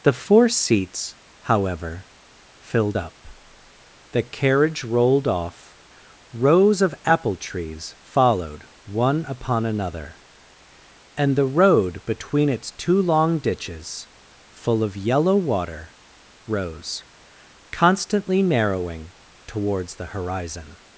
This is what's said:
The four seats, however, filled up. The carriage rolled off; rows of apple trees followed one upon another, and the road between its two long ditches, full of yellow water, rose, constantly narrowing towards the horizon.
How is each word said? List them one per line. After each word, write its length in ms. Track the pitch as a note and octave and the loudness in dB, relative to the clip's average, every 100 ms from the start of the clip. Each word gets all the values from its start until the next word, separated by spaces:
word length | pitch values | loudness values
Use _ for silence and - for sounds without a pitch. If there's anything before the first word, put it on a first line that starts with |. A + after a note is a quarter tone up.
The 100 | - | 2
four 360 | B2 - G#3+ A#3+ | 0 4 6 6
seats, 640 | - - G#2+ F#2 - - - - - | 0 2 2 0 -8 -12 -14 -20 -18
however, 640 | - G#2+ G2 E2+ E2 F2 - - - - - - | 0 0 0 -4 -8 -10 -14 -20 -20 -20 -20 -20
filled 380 | - A#2 G#2 | -2 0 0
up. 320 | G2+ E2 - - - - - - - - - - | -2 -8 -16 -20 -20 -20 -20 -20 -20 -20 -20 -4
The 100 | B2 | -4
carriage 640 | A#2 - C3+ C3+ D#3 D#3 | -4 -2 2 4 2 -2
rolled 420 | A#2 A#2+ B2 C#3 C3 | -2 2 4 2 2
off; 480 | F2+ E2+ - - - - - - - - | -2 -4 -10 -20 -20 -20 -20 -20 -20 -18
rows 480 | A2+ C3 F3 G3+ F#3+ | 0 4 6 4 4
of 140 | F#3+ D3 | 0 -2
apple 300 | - E3 A2+ | 0 0 0
trees 640 | F2+ - F#2 D#2+ D#2 - - | -6 -8 -8 -8 -10 -14 -18
followed 600 | - C#3 B2+ G2+ D#2+ D2+ - - | -2 4 4 2 -4 -12 -18 -20
one 400 | - G#2 B2+ D3+ D3+ | -8 -2 0 0 -4
upon 380 | B2+ - A#2 | -8 -2 -2
another, 540 | A2+ G#2+ F#2 E2 D2+ - - - - - - - - - - - | -2 -2 -4 -6 -12 -16 -20 -20 -20 -20 -20 -20 -20 -20 -14 -2
and 180 | C#3+ | 0
the 120 | C#3 C3+ | 2 2
road 580 | C#3 G3 C#3 F#2 E2+ | 4 4 4 2 -6
between 440 | - A2 - D3 D3 | -8 -8 -2 0 0
its 220 | A#2+ - | -2 -8
two 300 | - - F#3+ | -8 0 0
long 380 | F3+ D#3 D#3+ E3 | 2 2 2 0
ditches, 680 | B2 F#2 - D#2+ D#2+ - - - - - - | -2 -4 -8 -12 -14 -16 -18 -20 -20 -20 -20
full 320 | - - A2+ | -6 -2 0
of 100 | A2 | 0
yellow 400 | G2 G2 C3+ E3+ | -2 0 2 2
water, 600 | G3+ E3 G2+ E2+ D#2 D#2 - - - - - - | 2 0 -2 -4 -10 -16 -20 -20 -20 -20 -20 -4
rose, 560 | G#2+ F2+ D#2+ - - - - - - - - - | -4 -4 -8 -12 -12 -14 -20 -20 -20 -20 -20 -16
constantly 680 | - E3+ F#3+ - G#3 F#3+ F#3 | 2 2 2 0 -2 0 0
narrowing 680 | F#3+ C3 G#2+ F#2+ F2 E2 D#2+ - - - - | 2 2 2 0 -4 -8 -12 -20 -20 -20 -10
towards 500 | A2 G#2 G2 F2+ - | -4 -2 -2 -4 -10
the 180 | F2 | -10
horizon. 640 | G2+ F2+ F#2 F2 E2 D#2 D#2+ - | -6 -6 -6 -8 -12 -16 -20 -20